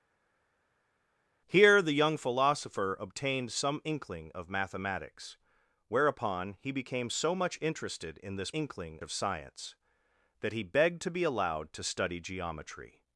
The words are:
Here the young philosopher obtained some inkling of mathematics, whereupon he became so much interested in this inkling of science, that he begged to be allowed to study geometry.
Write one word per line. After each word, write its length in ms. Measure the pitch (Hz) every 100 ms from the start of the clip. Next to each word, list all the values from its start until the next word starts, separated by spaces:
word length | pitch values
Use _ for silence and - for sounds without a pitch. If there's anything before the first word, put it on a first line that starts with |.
| _ _ _ _ _ _ _ _ _ _ _ _ _ _ _
Here 360 | 175 208 202
the 100 | 160
young 260 | 147 151 151
philosopher 760 | 131 123 139 147 113 - 98 95
obtained 560 | 101 - 139 135 120
some 280 | - 143 147
inkling 480 | 156 151 - 85 80
of 180 | 90 87
mathematics, 880 | 98 98 95 98 92 71 - - - _ _ _ _ _
whereupon 680 | 117 147 - 113 90 95 98
he 120 | 135
became 380 | 135 123 127 120
so 260 | - 156 185
much 220 | 180 -
interested 560 | 156 151 104 - 82 76
in 160 | 101 98
this 140 | 92
inkling 480 | 156 151 - 82 78
of 100 | 80
science, 600 | - 104 85 67 - - - _ _ _ _ _ _
that 120 | 107
he 100 | 110
begged 400 | 95 135 170 175
to 100 | 185
be 120 | 175
allowed 500 | 165 113 90 78 78
to 100 | -
study 380 | 92 - 92 87
geometry. 800 | 82 92 87 78 - - 58 _ _